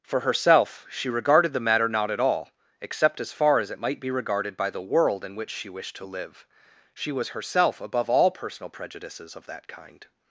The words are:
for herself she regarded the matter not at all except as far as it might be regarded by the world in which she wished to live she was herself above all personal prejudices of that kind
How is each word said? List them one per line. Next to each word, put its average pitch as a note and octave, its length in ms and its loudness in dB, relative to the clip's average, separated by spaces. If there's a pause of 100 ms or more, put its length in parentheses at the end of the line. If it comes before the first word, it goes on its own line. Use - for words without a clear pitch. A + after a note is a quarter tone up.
for C3 180 -2
herself C3+ 680 4
she - 200 -4
regarded C#3+ 440 4
the C3 60 0
matter A2+ 280 4
not G#2+ 240 0
at G#2 80 -2
all G#2+ 300 0 (320)
except - 380 0
as A#2+ 120 -6
far D3+ 280 4
as G2+ 120 -4
it G2+ 80 -10
might C3 200 -4
be C3 120 -4
regarded G#2 460 -4
by G2 120 -2
the F#2+ 120 -6
world A2 420 2
in G2 120 -10
which G#2+ 160 -8
she - 180 -10
wished F#2 280 -10
to F#2+ 80 -12
live F#2 400 -10 (480)
she - 180 -6
was B2+ 180 -4
herself D3 500 0
above A#2 300 -2
all D3+ 220 4
personal G2 380 -10
prejudices E2+ 680 -12
of E2+ 100 -16
that - 220 -14
kind - 380 -20 (240)